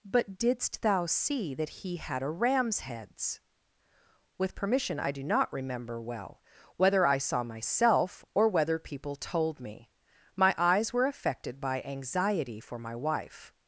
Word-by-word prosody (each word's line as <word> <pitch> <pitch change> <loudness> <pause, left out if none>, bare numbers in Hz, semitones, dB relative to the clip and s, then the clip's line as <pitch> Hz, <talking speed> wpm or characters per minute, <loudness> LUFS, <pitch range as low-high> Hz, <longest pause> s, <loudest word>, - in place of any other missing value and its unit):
"But 200 -2 0
didst 245 +3 +1
thou 195 -6 +3
see 195 - +1
that 155 +2 -3
he 180 -2 -7
had 130 -5 -4
a 140 - -1
ram's 235 - +2
heads?" 115 -7 -5 1.0
"With 190 0 -2
permission 205 - 0
I 140 - 0
do 140 -1 -9
not 145 - +2
remember 120 -3 -5
well 115 -4 -9 0.4
whether 190 +1 +6
I 140 0 +5
saw 130 -2 0
myself 120 - +2
or 215 +2 +6
whether 160 -5 +2
people 145 -2 -8
told 160 0 -2
me. 115 -1 -12 0.4
My 190 0 +6
eyes 180 +6 +4
were 245 +1 +3
affected 145 - -4
by 130 -1 -1
anxiety 140 - -2
for 120 +2 -10
my 115 0 -8
wife." 155 +6 -4
155 Hz, 155 wpm, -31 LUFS, 130-195 Hz, 1.0 s, whether